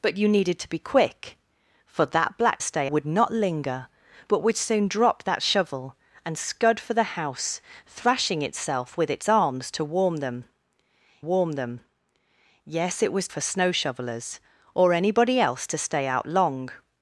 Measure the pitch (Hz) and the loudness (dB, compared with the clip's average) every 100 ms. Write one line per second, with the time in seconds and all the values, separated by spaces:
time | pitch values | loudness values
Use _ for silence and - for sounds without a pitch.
0 | 208 185 214 208 180 170 - 165 - 269 | -2 2 4 4 2 -2 -6 -8 2 4
1 | 180 - - - _ _ _ _ _ - | 4 -2 -20 -20 _ _ _ _ _ 0
2 | 147 165 - - 233 - - 160 139 147 | 2 2 0 2 0 2 -4 -4 0 -2
3 | 147 175 233 226 196 160 139 127 127 _ | 0 0 2 2 -2 -2 -4 -6 -10 _
4 | _ - - 190 196 220 - 214 202 202 | _ -20 -2 2 2 0 -2 0 0 4
5 | 233 - - 175 - 202 170 131 131 - | 2 2 -4 -2 0 0 0 -6 -10 -16
6 | _ - 165 160 - - 226 220 - 226 | _ -14 -10 -8 -8 2 2 2 -2 -2
7 | 214 - 151 131 - - - - _ - | 0 -4 -6 -6 -8 -8 -14 -20 _ -2
8 | 240 - - 165 143 - - 131 123 - | 0 0 -2 -2 -4 -6 -4 -4 -4 -2
9 | 151 143 - 220 160 127 - - 151 175 | -2 -2 2 4 2 -2 -8 -6 -4 0
10 | 185 160 131 123 120 _ _ _ _ _ | 0 0 -6 -8 -12 _ _ _ _ _
11 | _ _ 151 185 170 143 123 120 _ _ | _ _ -2 0 0 -2 -6 -8 _ _
12 | _ _ _ _ _ _ - 160 180 - | _ _ _ _ _ _ -8 -4 -4 0
13 | 196 190 - - - 190 180 175 147 127 | 0 0 -4 -6 -4 0 0 0 -4 -4
14 | 123 117 - - _ _ _ - 180 170 | -8 -8 -10 -16 _ _ _ 4 4 6
15 | 202 220 240 254 160 123 - 160 - 151 | 4 4 4 4 2 0 -6 -6 -2 -2
16 | 135 127 - 180 170 135 127 - _ _ | 0 -2 0 2 2 0 -10 -14 _ _